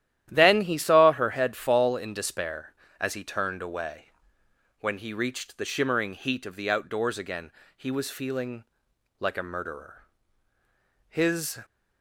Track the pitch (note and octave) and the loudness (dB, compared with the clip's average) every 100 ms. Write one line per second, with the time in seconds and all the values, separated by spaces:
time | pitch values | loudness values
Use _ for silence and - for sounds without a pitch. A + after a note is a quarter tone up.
0 | _ _ _ C3 E3+ G#3 F3+ D#3 - D#3+ | _ _ _ 6 8 6 2 -2 6 8
1 | D#3+ C3+ A#2 C3 B2+ - - A#2+ B2 B2 | 8 6 -2 0 -2 -2 2 4 4 0
2 | G#2+ G2+ - - E2 D#2 - _ _ _ | -6 -6 -6 -4 -6 -8 -14 _ _ _
3 | G2 G#2 F#2+ - F#2+ F#2 F2+ F2 D#2+ D2 | -6 -4 -6 -4 -4 -4 -6 -6 -6 -8
4 | - _ _ _ _ _ _ _ G#2+ G2 | -20 _ _ _ _ _ _ _ -4 -4
5 | A2+ G#2+ B2 B2+ - - G2+ - C3 A#2+ | -8 -4 -4 -4 -12 -8 -6 0 0 0
6 | G#2 F#2 C3+ B2+ G#2 F#2 G2+ G#2+ F2+ A2 | -2 -6 -4 -4 -6 -6 -2 -2 -2 -2
7 | A#2+ G#2 F2+ F2 E2 - - _ C3 C3+ | -2 -4 -8 -8 -10 -20 -20 _ -6 -4
8 | C3+ - C3 C3 B2 A#2+ A#2 _ _ _ | -6 -6 -6 -4 -6 -10 -16 _ _ _
9 | _ _ G2 F#2 F2+ F2 E2+ D2 C#2+ - | _ _ -4 -2 -6 -6 -8 -10 -14 -20
10 | _ _ _ _ _ _ _ _ _ _ | _ _ _ _ _ _ _ _ _ _
11 | _ - E3+ E3+ D#3 - - _ _ _ | _ 0 0 0 -6 -10 -16 _ _ _